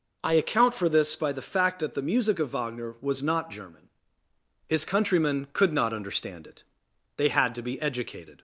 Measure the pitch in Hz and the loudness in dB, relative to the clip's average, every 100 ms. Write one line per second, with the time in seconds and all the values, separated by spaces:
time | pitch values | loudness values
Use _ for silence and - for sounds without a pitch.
0 | _ _ 151 165 156 214 240 - 170 156 | _ _ 2 2 2 4 4 4 2 4
1 | 151 - 151 131 123 190 185 180 156 143 | 2 0 -2 -4 -2 0 0 0 -4 -2
2 | 139 233 214 170 139 127 117 117 117 117 | 0 2 2 0 -2 -2 -4 -6 -8 -4
3 | 139 131 143 165 - 104 92 78 _ _ | -2 0 0 0 -2 -12 -12 -16 _ _
4 | _ _ _ _ _ _ _ 160 - 196 | _ _ _ _ _ _ _ 0 2 0
5 | 208 175 156 139 139 - 190 151 117 110 | 2 2 2 0 -4 0 2 2 0 -2
6 | 98 - 107 87 78 - _ _ _ _ | -4 -6 -6 -10 -16 -20 _ _ _ _
7 | _ - 143 147 123 117 120 135 151 123 | _ -2 2 2 2 -2 -6 -4 -4 -4
8 | - 95 80 73 | -6 -10 -16 -20